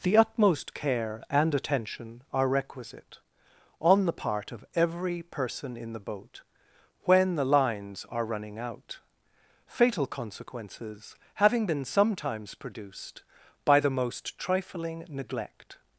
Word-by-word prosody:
The 195 +3 +4
utmost 210 - +5
care 115 -6 -2
and 150 +2 +3
attention 120 -4 -3
are 135 0 +3
requisite, 135 -2 -4 0.6
on 190 +4 +6
the 170 - +2
part 105 -1 -4
of 115 -3 -11
every 170 +1 0
person 135 -5 -5
in 115 -1 -8
the 115 - -7
boat, 100 -1 -10 0.6
when 185 0 +6
the 140 -4 +1
lines 115 -8 +1
are 115 -1 -2
running 105 -1 -6
out; 120 -1 -8 0.7
fatal 235 - +3
consequences 110 -3 -10 0.2
having 215 +2 +5
been 150 -6 -1
sometimes 145 - 0
produced 100 -3 -11 0.4
by 145 -1 +9
the 145 -1 +3
most 130 -2 -3
trifling 170 -3 -3
neglect. 135 -6 -8
135 Hz, 125 wpm, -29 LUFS, 115-170 Hz, 0.7 s, by